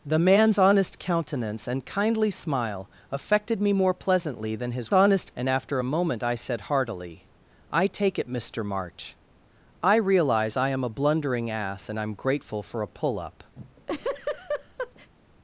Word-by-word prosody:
The 155 +2 +1
man's 200 +5 +6
honest 195 0 +5
countenance 125 - -3
and 125 +1 -3
kindly 215 - +1
smile 115 - -4 0.2
affected 210 - 0
me 205 0 +3
more 190 -2 +3
pleasantly 150 - -1
than 120 +2 -5
his 120 -2 -6
honest, 195 0 +5
and 125 +2 -2
after 130 +1 0
a 125 - +1
moment 135 -2 -1
I 120 0 +1
said, 120 -2 -6
heartily: 110 - -3 0.4
"I 170 +6 +3
take 195 -1 -1
it, - - -2
Mister 120 -2 -5
March. 95 -5 -7 0.7
I 200 +5 +6
realize 145 - +3
I 135 +1 +2
am 130 -1 -1
a 125 - -1
blundering 135 -2 0
ass, 100 -3 -5
and 110 0 -5
I'm 105 0 -4
grateful 130 -3 -3
for 100 +5 -7
a 105 - -3
pull - - -3
up. - - -11
135 Hz, 155 wpm, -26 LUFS, 110-185 Hz, 0.7 s, man's